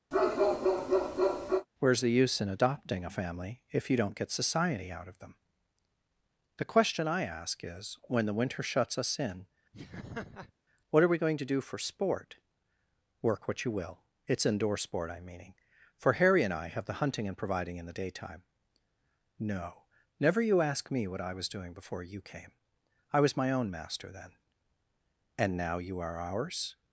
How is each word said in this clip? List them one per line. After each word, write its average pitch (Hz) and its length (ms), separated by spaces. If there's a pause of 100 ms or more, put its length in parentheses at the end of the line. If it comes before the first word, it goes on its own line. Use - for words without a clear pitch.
(1800)
"Where's 127 220
the 120 100
use 127 300
in 101 80
adopting 95 560
a 92 40
family 92 640
if - 200
you 127 80
don't 104 180
get - 160
society 123 580
out 90 200
of - 100
them? - 160 (1200)
The - 100
question 214 400
I 165 180
ask 85 420
is, 90 380
when 117 220
the 104 80
winter 123 300
shuts - 340
us - 220
in, 98 260 (1400)
what 156 140
are 175 40
we 170 100
going 160 180
to 143 80
do 139 160
for - 180
sport - 600 (840)
work 110 240
what - 180
you 127 60
will? 87 300 (260)
It's - 180
indoor 104 320
sport 85 320
I'm 85 160
meaning, 90 300 (420)
for - 180
Harry 185 280
and 98 100
I 82 140
have 98 200
the - 140
hunting 127 280
and 92 100
providing 90 380
in 85 100
the 85 60
daytime. 85 500 (960)
No, 95 460 (340)
never 175 240
you 208 180
ask 147 300
me 123 160
what 95 140
I 92 120
was 92 160
doing 90 260
before 90 280
you 92 180
came. - 320 (600)
I 147 80
was 143 160
my 131 160
own 123 180
master 85 400
then" 90 220 (1080)
"And 98 180
now 87 220
you 90 220
are 85 180
ours? 95 560 (180)